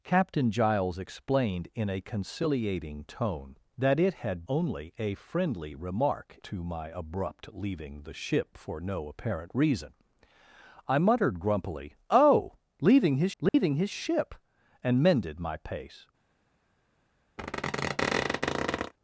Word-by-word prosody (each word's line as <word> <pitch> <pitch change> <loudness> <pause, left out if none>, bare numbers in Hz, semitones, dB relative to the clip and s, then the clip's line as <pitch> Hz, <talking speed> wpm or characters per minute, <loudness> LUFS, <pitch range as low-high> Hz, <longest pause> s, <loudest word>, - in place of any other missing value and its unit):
Captain 180 -8 +3
Giles 105 -5 +2
explained 95 -1 -1
in 110 -3 -2
a 95 0 -3
conciliating 100 - -3
tone 70 -1 -5 0.2
that 135 +3 +3
it 185 0 +4
had 90 -2 -5
only 130 - -2
a 105 -3 -2
friendly 120 - -3
remark 90 +6 -2
to 95 -4 -8
my 80 -2 -7
abrupt 90 +2 -7
leaving 80 -7 -8
the 80 - -13
ship - - -2
for 80 - -9
no 90 -5 -5
apparent 80 +3 -6
reason. 140 -2 +1 0.9
I 135 +2 +3
muttered 200 - +4
grumpily: 85 -9 -3
"Oh! 280 +6 +7 0.2
leaving 175 - +7
his 185 +6 +2
leaving 180 - +4
his 190 +7 0
ship," 325 +4 -2 0.5
and 125 +1 +3
mended 90 - +4
my 80 -2 -5
pace. - - -11
100 Hz, 115 wpm, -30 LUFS, -, 0.9 s, Oh